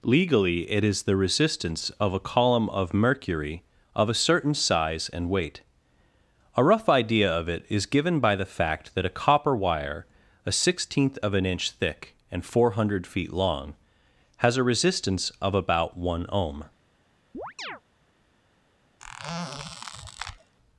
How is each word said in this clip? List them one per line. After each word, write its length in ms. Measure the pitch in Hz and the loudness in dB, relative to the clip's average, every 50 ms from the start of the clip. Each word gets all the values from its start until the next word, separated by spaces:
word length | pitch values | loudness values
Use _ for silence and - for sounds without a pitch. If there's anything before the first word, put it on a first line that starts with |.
| - | 2
Legally 680 | 117 123 160 190 175 139 107 98 90 85 87 80 - | 4 4 4 4 4 4 4 4 4 2 0 -2 0
it 120 | 107 104 101 | 0 2 2
is 200 | 104 98 - - | 2 0 0 0
the 120 | - 98 | 2 2
resistance 760 | 95 95 90 - - 151 156 - - - 85 82 82 - - | 2 2 2 2 2 2 0 0 -4 -4 -4 -4 -4 -6 -8
of 220 | - _ 104 98 92 | -4 _ -2 0 0
a 60 | 98 | -2
column 500 | - - - 123 123 123 123 117 110 - | -6 0 2 4 4 4 4 2 2 0
of 240 | - 98 95 87 - | 0 -2 -2 0 2
mercury 680 | 101 110 123 139 135 - - 87 78 73 73 82 90 _ _ _ _ _ _ _ | 2 2 2 2 0 -4 -4 -4 -4 -4 -6 -8 -10 _ _ _ _ _ _ _
of 140 | 104 107 104 | 0 0 0
a 60 | 113 | 2
certain 380 | - - - 165 170 - 147 147 | 0 2 2 2 2 2 -2 -2
size 560 | - - - 98 82 80 80 80 80 - - | 0 0 2 2 2 0 -2 -4 -6 -8 -8
and 200 | - 85 87 87 | -6 -6 -4 -2
weight. 320 | 95 98 82 73 _ - _ _ _ _ _ _ _ _ _ _ _ _ _ _ _ _ _ _ _ | 0 -2 -2 -4 _ -16 _ _ _ _ _ _ _ _ _ _ _ _ _ _ _ _ _ _ _
A 60 | - 127 | 2 4
rough 260 | 165 220 220 220 - | 4 4 4 4 4
idea 420 | 151 131 117 110 113 107 101 92 | 4 4 4 2 4 4 4 4
of 160 | 82 85 82 | 2 0 -2
it 180 | 85 85 - - _ | -2 -4 -6 -4 _
is 160 | 107 104 98 | -2 -2 0
given 340 | - - 143 147 180 175 151 | 2 0 2 2 2 0 2
by 160 | 120 107 101 | 2 2 2
the 100 | 95 95 | 0 -2
fact 500 | - - - 87 80 78 - - - _ | -8 -2 -2 0 0 0 -4 -6 -6 _
that 100 | 95 90 | -4 -4
a 100 | 90 - | -4 -6
copper 400 | - - - 147 147 - 151 135 | 0 2 2 2 4 2 0 0
wire 520 | 107 95 90 82 76 71 71 73 80 - _ _ _ _ _ _ _ _ | 0 0 0 0 0 -2 -6 -8 -10 -12 _ _ _ _ _ _ _ _
a 60 | - 98 | -4 -2
sixteenth 640 | - - 180 180 - - _ - 147 139 135 - | 0 0 0 0 -2 -8 _ 0 0 0 0 0
of 160 | - - 104 98 | -2 -4 0 0
an 120 | 98 92 | 0 0
inch 260 | 95 90 85 - - | 0 -2 -2 -4 -8
thick 440 | - _ 98 82 76 _ - - _ _ _ _ | -4 _ -4 -4 -4 _ -16 -20 _ _ _ _
and 140 | - 90 90 | -8 -8 -8
four 260 | - - 117 120 120 | 0 2 2 4 4
hundred 340 | 104 113 107 104 104 95 90 | 2 0 0 0 0 -2 -4
feet 280 | - - 92 85 - - | -4 -6 -6 -4 -4 -2
long 420 | 90 95 92 78 69 69 78 - _ _ _ _ _ _ _ _ _ _ _ _ | 0 0 0 0 -2 -6 -12 -16 _ _ _ _ _ _ _ _ _ _ _ _
has 180 | _ - 120 120 | _ 2 2 2
a 80 | 131 127 | 2 0
resistance 680 | 123 120 - - 180 180 - - 98 95 92 - - - _ | 0 0 2 0 0 0 0 -2 -2 -2 -2 -2 -8 -8 _
of 120 | - 98 98 | -4 0 0
about 440 | 98 85 - 85 85 82 - - | 0 2 2 0 0 0 -2 -6
one 280 | 90 87 87 85 85 87 - | -6 -4 -4 -4 -4 -6 -4
ohm. 360 | - 101 90 76 71 73 76 - _ _ _ _ _ _ _ _ _ _ _ _ _ 294 - - - - 831 - - - _ _ _ _ _ _ _ _ _ _ _ _ _ _ _ _ _ _ _ _ _ _ _ _ - - - - - 147 170 165 175 139 143 139 147 165 165 - - - - - - - - - - - - _ _ _ _ _ _ _ _ | -2 -2 -2 -2 -6 -10 -16 -18 _ _ _ _ _ _ _ _ _ _ _ _ _ -14 -14 -14 -14 -16 -14 -14 -14 -16 _ _ _ _ _ _ _ _ _ _ _ _ _ _ _ _ _ _ _ _ _ _ _ _ -18 -16 -16 -12 -12 -10 -8 -8 -8 -10 -10 -12 -14 -14 -16 -14 -16 -16 -16 -16 -18 -18 -14 -12 -12 -12 -12 _ _ _ _ _ _ _ _